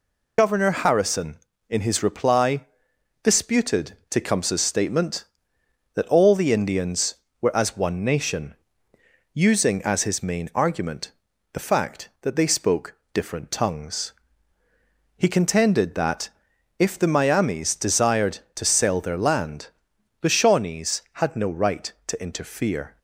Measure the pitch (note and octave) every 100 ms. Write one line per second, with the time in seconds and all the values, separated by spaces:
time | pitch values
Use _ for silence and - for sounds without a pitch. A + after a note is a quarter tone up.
0 | _ _ _ - G#3+ G3+ G3 F3+ E3+ A#2
1 | F#2+ - D#2+ - _ _ _ A2+ A2 G#2+
2 | G#2 - C3 B2 B2+ C3+ _ _ _ _
3 | _ _ A3 - - A#3 A#3 F#2+ D#2 -
4 | _ A#2+ - G2 - F2+ - - G2+ C3
5 | F3 - - _ _ _ _ _ _ -
6 | - D#3+ G3 F#3+ D#3+ A2 G2 F#2+ F2+ F2
7 | - - _ _ A#2+ A2 A2 - F2+ F2+
8 | A2 D3 - F2 D2 - _ _ _ _
9 | _ _ _ - G3+ G#3+ C3 G2 G#2 G2
10 | G#2+ F#2 F#2 F2 E2 - D#3+ D#3+ E2+ D2+
11 | - _ _ _ _ - - F3 F#2 -
12 | - _ C#3 C#3+ D#3+ - G2+ E2+ - _
13 | _ - - E2 D2 - A2 D2+ D2+ -
14 | - _ _ _ _ _ _ _ _ _
15 | _ _ F3+ F3+ F3+ G#3 A3+ F3 F2 F2
16 | E2 E2 - _ _ _ _ _ G3 -
17 | F3 D3 C#3 E3+ D#3+ D#2+ D#2+ - G#2 F#2
18 | A#2 A2+ G2+ - _ - - - A2 F#2
19 | F2 F2 B2 D3+ D#2+ D2+ - _ _ _
20 | _ _ D#3+ - A#3 F3+ F#2 D#2+ E2 -
21 | _ - D#3+ A#2 G#2 E2+ G2+ E2 - _
22 | - F#2 F2+ - F2 - A#2 D#2 D2 _